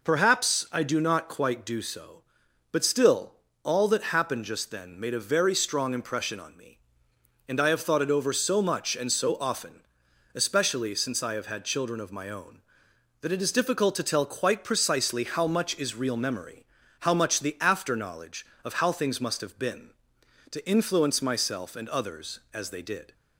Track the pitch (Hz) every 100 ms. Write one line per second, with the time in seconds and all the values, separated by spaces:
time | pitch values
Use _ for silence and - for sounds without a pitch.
0 | - 151 208 247 - - - 165 147 156
1 | 160 165 - - 135 120 104 117 - -
2 | 82 82 _ _ _ _ _ 160 - -
3 | 226 107 - _ _ _ 147 175 208 208
4 | - 165 165 123 104 107 - 104 90 90
5 | 117 120 101 156 190 185 - 147 131 123
6 | - 123 - 101 78 85 - _ _ _
7 | _ _ _ _ - 131 147 160 165 151
8 | 139 147 135 131 - 202 190 123 - -
9 | 123 - 127 - 135 117 82 80 _ _
10 | _ _ _ 131 - 196 196 131 110 101
11 | - 120 120 107 - 107 - 143 123 117
12 | 98 98 98 104 - - _ _ _ _
13 | _ _ 160 185 180 240 254 247 202 -
14 | 160 151 143 - 185 214 - 113 - 143
15 | - 120 120 165 165 170 170 - 135 107
16 | 131 117 127 110 87 - _ _ _ _
17 | 170 175 160 - 143 - 170 190 - 117
18 | 98 82 82 - - _ 123 - 175 170
19 | 143 120 120 - 101 - 123 78 60 _
20 | _ _ _ _ _ - - 214 214 185
21 | 147 - 131 120 - 98 90 120 110 143
22 | 101 78 78 - _ 110 98 92 87 95
23 | - _ _